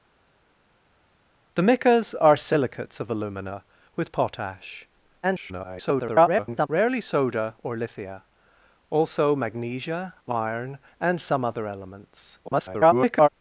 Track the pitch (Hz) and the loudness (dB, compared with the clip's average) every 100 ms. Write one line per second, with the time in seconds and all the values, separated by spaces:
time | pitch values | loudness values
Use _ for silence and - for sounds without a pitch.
0 | _ _ _ _ _ _ _ _ _ _ | _ _ _ _ _ _ _ _ _ _
1 | _ _ _ _ _ - 196 254 254 233 | _ _ _ _ _ 2 4 4 6 4
2 | 214 - 156 147 - 151 123 - 117 - | 2 4 6 6 4 0 0 -4 -12 -10
3 | 107 110 104 98 95 98 _ _ _ - | -6 -4 -4 -6 -10 -12 _ _ _ -8
4 | 165 - 117 - 101 95 - - - _ | -6 -2 -2 -2 -10 -10 -18 -18 -20 _
5 | _ _ 185 185 - 92 92 92 - 131 | _ _ -4 -4 -8 -10 -10 -8 -2 -2
6 | 120 110 147 165 104 117 147 156 233 254 | 2 4 4 4 -2 -4 -2 0 0 -2
7 | - 156 131 113 110 - 139 117 117 - | -2 0 0 -2 -6 -6 -8 -6 -8 -8
8 | 95 95 _ _ _ _ _ _ _ 156 | -12 -14 _ _ _ _ _ _ _ -2
9 | 160 - 147 143 117 117 117 127 165 170 | 0 2 2 2 -2 -4 -6 -8 -6 -8
10 | 185 - - 117 110 113 127 139 _ _ | -8 -14 -4 -2 -2 -4 -8 -14 _ _
11 | 170 175 - 139 120 117 107 98 92 98 | -2 -2 -2 0 0 -4 -8 -8 -14 -16
12 | 104 - - - - 139 - 214 214 233 | -20 -20 -20 -20 -4 -4 -4 4 4 6
13 | 254 - - _ | 2 4 4 _